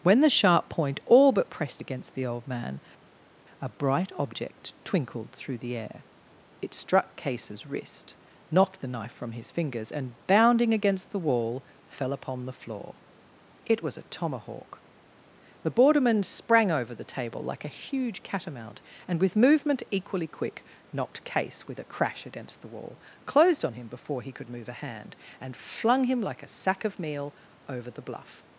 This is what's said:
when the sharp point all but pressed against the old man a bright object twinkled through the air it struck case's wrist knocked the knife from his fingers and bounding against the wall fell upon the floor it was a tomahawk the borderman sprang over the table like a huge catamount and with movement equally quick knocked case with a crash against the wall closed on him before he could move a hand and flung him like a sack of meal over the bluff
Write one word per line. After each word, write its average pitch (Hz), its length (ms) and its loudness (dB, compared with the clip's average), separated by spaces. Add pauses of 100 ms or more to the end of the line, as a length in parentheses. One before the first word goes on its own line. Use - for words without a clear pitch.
when 208 180 8
the 302 100 8
sharp - 380 4
point 139 360 -2
all 269 260 10
but 202 200 0
pressed - 320 -6
against - 340 -8
the 131 100 -2
old 120 220 -4
man 131 340 -6 (800)
a 131 80 -6
bright 147 480 0
object - 560 -6 (100)
twinkled 123 480 -2
through - 260 -8
the 120 180 -6
air - 280 -10 (560)
it - 140 -8
struck - 420 0
case's 120 520 -6
wrist - 480 -10 (340)
knocked 185 300 4
the 135 80 -6
knife 117 240 -6
from 120 200 -8
his 113 200 -10
fingers 127 400 -4
and 131 240 -6 (100)
bounding 226 480 6
against 196 380 0
the 202 80 -2
wall 123 440 0 (220)
fell 135 260 -4
upon 127 340 -6
the 127 60 -8
floor - 440 -10 (680)
it - 160 2
was - 160 -4
a - 80 -10
tomahawk - 800 -8 (800)
the 160 80 0
borderman 247 540 6
sprang 226 480 2
over 123 240 0
the 120 80 -10
table 120 400 -6
like 135 200 -6
a 151 120 -10
huge 254 480 -6
catamount 123 580 -8 (240)
and 170 160 2
with 190 140 2
movement 285 560 4
equally 185 340 -2
quick - 380 -6 (280)
knocked 135 320 -6
case - 440 -4
with 127 100 -10
a 117 60 -10
crash - 420 -4
against 117 340 -12
the 117 80 -16
wall 110 300 -12 (260)
closed 320 400 4
on 123 100 -2
him 120 120 -12
before 127 360 -6
he 131 100 -10
could 123 180 -12
move 120 180 -10
a 120 140 -10
hand 113 340 -10 (240)
and 131 160 -10
flung 247 500 2
him 254 140 0
like 160 220 -4
a - 60 -16
sack - 360 -2
of 208 140 -4
meal 147 380 -6 (320)
over 123 240 -8
the 131 100 -12
bluff - 420 -14 (140)